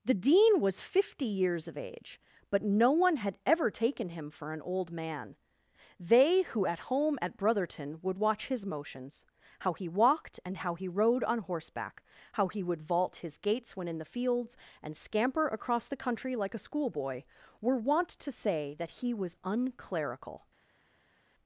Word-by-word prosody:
The 260 - +3
Dean 370 - +7
was 195 -1 +2
fifty 370 -8 0
years 180 -5 +1
of 165 - -10
age, - - -10 0.3
but 200 0 +1
no 215 +4 +5
one 340 +3 +5
had 200 -6 -4
ever 325 -4 +4
taken 230 -1 -1
him 160 -3 -9
for 150 0 -9
an 155 0 -7
old 180 -1 -3
man. 160 -9 -7 0.6
They 260 - +6
who 225 - -1
at 170 - -3
home 285 +2 +1
at 240 - -4
Brotherton 180 -8 -1
would 185 0 -2
watch 215 +1 +1
his 255 -7 -2
motions, 145 -5 -5 0.3
how 185 - 0
he 180 +2 -7
walked 235 - +3
and 185 +1 -6
how 175 -1 -2
he 185 +2 -7
rode 220 +7 +3
on 235 - +1
horseback, 175 -6 -6 0.3
how 200 -3 +1
he 195 +1 -5
would 175 -3 -3
vault 175 +3 0
his 165 -4 -5
gates 220 +1 -1
when 180 -2 -5
in 165 -1 -5
the 160 - -8
fields, 245 +3 -1 0.2
and 155 0 -6
scamper 255 - +3
across 235 -1 0
the 275 - -7
country 255 +1 -3
like 205 -1 -3
a 215 - -3
schoolboy, 145 - -3 0.4
were 255 +4 +2
wont 295 +9 +2
to 285 - -6
say 150 - 0
that 170 -1 -7
he 245 -1 -1
was 185 -6 -3
unclerical. 245 +7 -4
205 Hz, 175 wpm, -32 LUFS, 170-250 Hz, 0.6 s, Dean